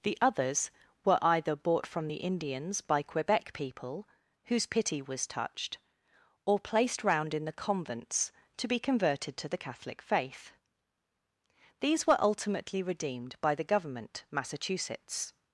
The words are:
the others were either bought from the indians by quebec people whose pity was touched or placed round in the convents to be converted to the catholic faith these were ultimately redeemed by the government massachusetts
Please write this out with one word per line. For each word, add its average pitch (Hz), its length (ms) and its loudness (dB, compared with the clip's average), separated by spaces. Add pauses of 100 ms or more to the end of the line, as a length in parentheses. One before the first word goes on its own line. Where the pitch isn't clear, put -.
the 208 180 0
others 147 500 2 (340)
were 190 160 6
either 165 340 4
bought 165 300 2
from 160 220 -6
the 151 100 -4
indians 160 680 -4
by 147 200 2
quebec - 520 0
people 139 520 -8 (400)
whose 240 200 0
pity 160 360 -2
was 135 240 -4
touched - 520 -6 (680)
or 202 140 4
placed 240 440 0
round 156 300 2
in 156 100 -2
the 156 80 -6
convents - 800 -4 (240)
to - 120 -6
be 240 120 0
converted 170 580 2
to 147 100 -8
the 180 100 -4
catholic - 440 -10
faith 135 500 -2 (1300)
these 302 260 2
were 311 140 6
ultimately 202 600 0
redeemed 135 580 -4
by 151 140 2
the 151 100 -4
government 147 680 -2
massachusetts - 1040 -6 (200)